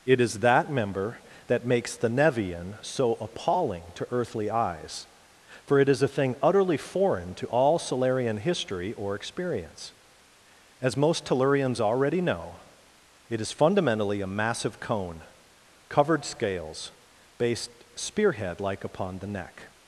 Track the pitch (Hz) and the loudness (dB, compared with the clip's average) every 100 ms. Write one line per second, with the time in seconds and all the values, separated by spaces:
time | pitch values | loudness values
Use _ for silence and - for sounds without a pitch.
0 | - 127 117 107 120 123 143 139 104 95 | 6 6 6 4 4 6 4 -2 -2 -2
1 | 101 - - - - 120 120 120 113 - | -4 -6 -18 -20 0 0 2 0 0 -2
2 | 117 123 156 117 95 85 90 107 - - | 0 4 2 2 -4 -4 -10 -10 -10 0
3 | 123 113 110 - - 175 151 87 87 - | 0 0 -6 -4 -2 0 0 -4 -10 -10
4 | - 123 120 113 107 113 104 80 78 - | -4 -2 -2 -4 -2 0 0 -4 -12 -14
5 | - - - - - - - 139 139 127 | -16 -20 -20 -20 -20 -20 2 4 6 4
6 | 135 - 135 120 156 196 185 147 - 180 | 2 2 0 2 4 4 2 0 -2 0
7 | 196 104 87 90 - 117 139 165 - 131 | 2 0 -4 -8 -2 2 4 2 0 0
8 | 127 131 120 107 131 175 - 92 92 113 | 2 2 0 -2 -2 -2 -4 -6 -6 -4
9 | 101 101 - - 180 120 78 - - - | -4 -4 -6 -6 -4 -4 -6 -14 -18 -18
10 | - - - _ - - _ _ 131 131 | -20 -20 -20 _ -20 -20 _ _ -2 2
11 | 147 160 - 139 135 139 131 120 107 127 | 2 2 0 2 4 4 2 0 0 2
12 | 139 175 175 90 85 - - - - _ | 2 0 0 -2 -6 -14 -20 -20 -20 _
13 | _ _ - 117 107 - 151 202 147 110 | _ _ -8 -6 -4 2 4 4 2 2
14 | 101 101 95 101 110 151 123 - - 110 | 0 -2 -2 -2 -2 -2 -6 -6 -4 -4
15 | 90 82 - - - - _ - _ - | -4 -10 -16 -20 -20 -20 _ -20 _ 2
16 | 147 156 - - 107 92 78 78 - - | 4 2 -2 -4 -2 -2 -6 -12 -14 -18
17 | - - - _ 120 113 - - - - | -20 -20 -20 _ -2 -2 -6 -16 -20 -12
18 | - - 208 110 92 87 98 98 113 - | -6 2 2 2 -6 -2 -4 -4 -8 -6
19 | 95 92 98 98 82 - - - | -6 -6 -8 -8 -8 -16 -20 -20